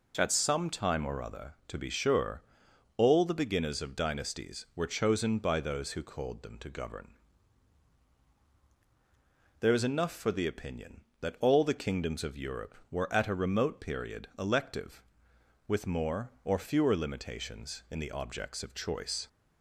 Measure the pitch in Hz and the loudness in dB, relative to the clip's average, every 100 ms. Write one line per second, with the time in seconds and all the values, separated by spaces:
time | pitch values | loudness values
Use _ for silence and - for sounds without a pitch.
0 | _ - 90 - - 151 170 - 98 80 | _ 0 2 4 2 2 0 0 0 2
1 | 71 69 57 53 71 - - 71 67 - | 0 -4 -6 -10 -14 -16 -10 -8 -4 0
2 | 135 120 53 57 _ _ _ _ _ - | 4 4 2 -6 _ _ _ _ _ 4
3 | 120 160 175 165 135 95 78 71 71 67 | 8 8 6 0 0 2 0 -4 -6 -2
4 | 80 71 69 - - - - - 82 - | 0 0 -4 -8 -10 -14 -12 -6 -4 2
5 | 110 110 113 110 98 80 73 71 69 85 | 4 4 2 2 2 2 0 -4 -4 -6
6 | 73 - 65 57 55 58 - 67 60 53 | -8 -8 -8 -8 -12 -12 -12 -8 -8 -10
7 | 50 _ _ _ _ _ _ _ _ _ | -14 _ _ _ _ _ _ _ _ _
8 | _ _ _ _ _ _ _ _ _ _ | _ _ _ _ _ _ _ _ _ _
9 | _ _ _ _ _ _ 110 120 123 143 | _ _ _ _ _ _ 4 4 2 0
10 | 170 - 113 92 82 - 69 62 - - | -2 -2 -2 0 -2 -2 -12 -12 -14 -18
11 | _ _ 82 - 123 139 151 139 - 92 | _ _ -6 2 6 6 6 0 0 0
12 | 82 78 78 69 65 62 55 - - 87 | 0 -2 -6 -6 -8 -8 -10 -16 -8 -4
13 | 92 110 110 92 92 101 143 - - 65 | 0 0 0 0 2 2 2 -2 -8 -6
14 | 58 53 - - 98 127 - - - - | -6 -10 -14 -6 2 2 0 -8 -10 -18
15 | _ _ _ _ _ _ - 104 95 85 | _ _ _ _ _ _ -2 0 2 0
16 | 80 87 123 - - 95 - 147 143 92 | 0 -2 -6 -8 0 0 2 4 4 4
17 | 76 67 - 57 - 55 57 - - 80 | 2 -4 -8 -8 -8 -10 -12 -12 -6 -6
18 | 73 69 62 - 50 - - - - - | -4 -6 -6 -8 -8 -8 -10 -6 -4 -4
19 | - - - _ _ _ | -4 -6 -8 _ _ _